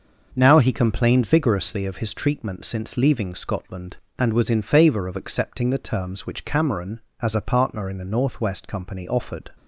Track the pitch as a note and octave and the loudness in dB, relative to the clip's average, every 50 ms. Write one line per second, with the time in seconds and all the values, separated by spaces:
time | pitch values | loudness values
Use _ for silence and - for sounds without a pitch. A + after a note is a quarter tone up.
0 | _ _ _ _ _ _ - B2+ B2+ C3+ D3+ D#3+ A2+ B2+ A#2 - A#2+ A2+ - - | _ _ _ _ _ _ 0 4 6 8 8 8 6 4 2 2 2 2 2 2
1 | A#2+ A#2+ B2 B2+ A#2 - - E3 - B2+ G#2 F#2+ - - - G2+ G2 G2 F#2 - | 2 4 4 2 4 4 2 4 4 2 0 2 0 -2 -2 -4 -6 -6 -6 -4
2 | - - - - - D3 D3+ - - G2+ F#2 - - - - A2 A2 - - B2 | -4 -4 -4 -2 -2 -2 -2 -2 -6 -8 -8 -6 -6 -4 -4 -4 -4 -4 0 2
3 | B2 D3+ C#3+ A2+ G2+ F2+ F2 - - - A2 - - _ F#2+ F#2 F2+ F2+ - - | 2 4 2 2 -2 -4 -4 -6 -4 -4 -4 -6 -6 _ -10 -10 -10 -10 -12 -16
4 | _ _ _ - B2+ A#2 G#2+ A#2 A2+ - A#2 A2 G#2 - - D3+ E3+ D#3+ A#2 G#2+ | _ _ _ -2 0 2 2 2 2 2 0 0 0 2 4 6 6 6 4 2
5 | F2+ F#2 F2+ F#2+ - - - - A2 _ _ - A#2+ B2 C3 C#3 - - - G2 | -4 -4 -6 -8 -6 -4 -2 -2 -2 _ _ -4 -2 -2 -2 -2 -4 -4 -4 -4
6 | F#2 F#2 F#2 F#2+ - - - - - - - D3 D#3+ D3 G#2+ F2 F2+ F#2+ A2+ A#2 | -4 -4 -8 -8 -8 -8 -10 -8 -6 -2 0 0 0 0 -2 -4 -4 -8 -10 -10
7 | _ _ _ _ - A2 G2+ G#2+ - - B2 B2 C3 C3 - A2 G2 F#2+ G2 F#2+ | _ _ _ _ -2 0 0 0 0 0 2 2 0 0 -2 -6 -6 -6 -6 -6
8 | F#2 F#2+ G#2 A#2 C3+ B2+ - - A#2 G2+ F#2+ - - - - F#2+ F2+ - G2 F#2 | -6 -2 0 0 0 -2 -2 -2 -4 -2 -2 -4 -6 -6 -8 -8 -6 -6 -8 -8
9 | F2+ - A#2+ B2 - - - D#2+ - - - _ _ | -6 -2 -2 -4 -2 -4 -10 -10 -10 -14 -20 _ _